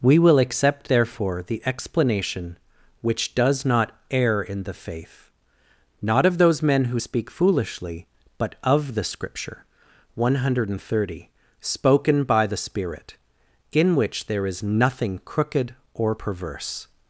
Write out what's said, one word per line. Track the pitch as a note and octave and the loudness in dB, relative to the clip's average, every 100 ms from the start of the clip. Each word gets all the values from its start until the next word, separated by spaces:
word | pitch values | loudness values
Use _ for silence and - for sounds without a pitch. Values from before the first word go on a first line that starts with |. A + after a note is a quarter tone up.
We | B2 D#3+ | 6 6
will | E3+ C#3+ | 8 6
accept | B2+ - C#3 C#3+ - | 4 2 0 0 0
therefore | B2+ A#2 - G2 F2+ | 2 2 -2 -4 -4
the | F2 A2+ | -6 -4
explanation | C3 C3 - - C3+ G#2 - F#2+ F2 E2+ _ _ _ _ | -4 -6 -4 0 2 0 -4 -8 -10 -12 _ _ _ _
which | A2+ A2+ - | -4 -2 -4
does | - B2+ C#3 | 0 0 0
not | C3+ A#2+ G#2+ _ _ | 0 0 0 _ _
err | C3 A#2+ G#2+ | 0 2 0
in | F#2+ G2+ | -4 -6
the | F#2+ | -8
faith, | F#2+ - E2 E2 - _ _ _ _ _ _ _ _ | -10 -10 -12 -12 -20 _ _ _ _ _ _ _ _
not | G#2 A2+ | 0 2
of | F3+ E3+ | 2 4
those | F3 D#3+ | 4 4
men | D3+ C#3 | 2 2
who | B2 A#2+ | 0 -4
speak | - B2 G#2+ | -4 -6 -6
foolishly, | - F#3 D#3+ A2 - F2+ E2+ - _ _ _ | 0 2 2 -2 -8 -10 -10 -14 _ _ _
but | A2 - | -6 -4
of | C3 D3 C#3+ | 0 0 0
the | G#2+ | -4
Scripture, | - - - - - - _ _ _ _ _ | -6 -8 -10 -10 -12 -14 _ _ _ _ _
one | - A#2+ C3+ | -2 0 0
hundred | C3 B2+ G#2 G2 | 0 -2 -2 -6
thirty | - A2 F#2+ D#2+ - _ _ _ | -2 -2 -2 -6 -16 _ _ _
spoken | - - C3+ C#3 C#3 C#3+ | -10 0 4 4 4 0
by | B2+ A2+ G#2+ | 2 2 2
the | G2+ | -4
Spirit, | - G#2+ F2+ D2 - - _ _ _ _ _ | -6 -6 -6 -10 -16 -20 _ _ _ _ _
in | D3+ F#3 D#3+ | 0 2 2
which | G#2+ - - | 0 -4 -4
there | G#2 G2 | -4 -2
is | F#2 | -4
nothing | G#2 G#2+ B2+ - G#2+ F#2 | -2 2 2 2 -6 -6
crooked | - - D#3 C#3+ A#2+ - _ | -6 -4 -2 -2 -4 -10 _
or | - A2 | -4 -2
perverse. | A2 - F2+ E2+ C#2+ - - - _ | -2 -6 -6 -8 -8 -12 -12 -16 _